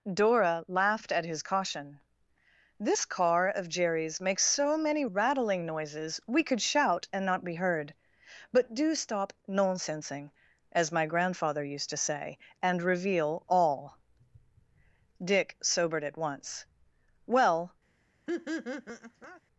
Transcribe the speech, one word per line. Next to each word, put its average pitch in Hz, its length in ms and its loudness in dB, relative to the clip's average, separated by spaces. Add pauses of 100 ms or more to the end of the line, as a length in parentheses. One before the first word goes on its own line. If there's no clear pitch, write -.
(100)
Dora 185 560 4
laughed 196 440 0
at 170 140 0
his 160 180 -4
caution. 147 580 -4 (800)
"This 226 260 2
car 175 440 2
of 185 200 -4
Jerry's 160 500 0
makes 185 240 0
so 285 320 2
many 302 300 0
rattling 214 600 0
noises, 156 600 -6
we 277 200 2
could 233 160 0
shout 240 500 2
and 190 140 -2
not 185 180 0
be 175 140 -6
heard. 165 360 0 (600)
But 247 200 2
do 302 220 0
stop 202 380 -4 (160)
'nonsensing,' 165 840 -2 (400)
as 165 220 0
my 160 120 2
grandfather 160 600 0
used 143 240 -8
to 147 80 -6
say, - 420 -6 (240)
and 180 180 2
reveal 175 680 0
all." 156 480 2 (1200)
Dick 185 440 2
sobered 160 400 0
at 147 120 -8
once. 151 480 -6 (640)
"Well 185 480 2 (1800)